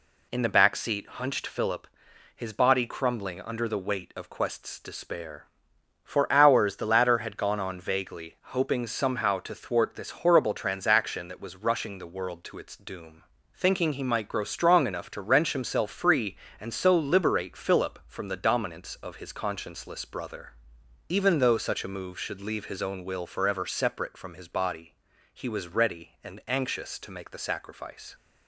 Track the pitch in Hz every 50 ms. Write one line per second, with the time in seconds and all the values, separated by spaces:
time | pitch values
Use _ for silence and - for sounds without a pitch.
0 | _ _ _ _ _ _ - 123 120 110 107 101 98 104 - - - 117 107 101
1 | - - - - 123 135 135 - - - - - 113 98 90 87 - _ _ _
2 | _ - - - - - _ _ 123 110 104 - 127 127 127 127 123 113 - -
3 | 135 123 123 110 98 95 87 92 - 104 113 110 117 110 110 101 92 101 101 98
4 | 78 _ - - 90 _ - - 107 92 - - _ - - - _ - - -
5 | - _ 95 87 85 80 76 73 - _ _ _ _ _ _ _ _ _ _ _
6 | _ - - 143 139 - - 143 147 147 135 120 107 101 - - 113 107 110 117
7 | 123 123 120 113 107 110 101 - 107 101 104 104 98 95 92 90 90 101 95 98
8 | 95 - 92 85 82 82 _ _ _ - - 127 135 - 139 123 120 110 - -
9 | 139 131 127 113 110 104 98 95 - - 107 - - - 120 117 113 - _ -
10 | 98 - - - - 170 175 156 123 110 101 - - 101 95 98 101 113 107 110
11 | - - - 92 90 87 92 - 98 92 87 92 104 117 117 - - 110 101 92
12 | 87 85 87 95 95 92 87 85 - - - 90 82 - - - - - 95 87
13 | 82 80 80 80 - _ _ _ _ _ _ _ - 185 190 - 175 156 139 131
14 | 135 127 120 113 107 - - 113 104 - - - 175 170 180 170 139 107 90 87
15 | - - - 104 92 101 127 147 160 - - 139 120 - - 123 110 - - -
16 | - 175 165 135 110 98 - - - - - - 110 117 - - - 185 185 170
17 | 151 139 160 190 175 139 107 90 90 92 - - - - 185 143 92 82 - -
18 | - - - - 104 98 95 92 - 113 120 120 107 90 82 85 - - - -
19 | - 90 - - - - - - - 104 101 95 - 92 85 - - 87 85 -
20 | - - - 90 82 80 - 80 80 - - - - - - - - - - _
21 | _ _ 175 196 190 196 180 147 131 123 117 110 - - 104 - - 98 98 98
22 | 92 92 90 - - - 104 95 98 107 110 107 - - 101 95 98 98 98 92
23 | 90 92 92 92 87 - - 92 95 101 101 95 92 - - - 131 120 - -
24 | 92 - - - - 90 87 90 87 - - 95 92 92 82 82 82 - _ _
25 | _ _ _ _ _ _ _ - - 123 107 104 87 85 82 110 117 107 90 85
26 | 82 _ _ _ - 104 92 104 _ - 127 135 131 - - - 80 - - -
27 | - - 95 90 87 - - 87 - - 85 80 - - - - - - - -
28 | - - - _ _ _ _ _ _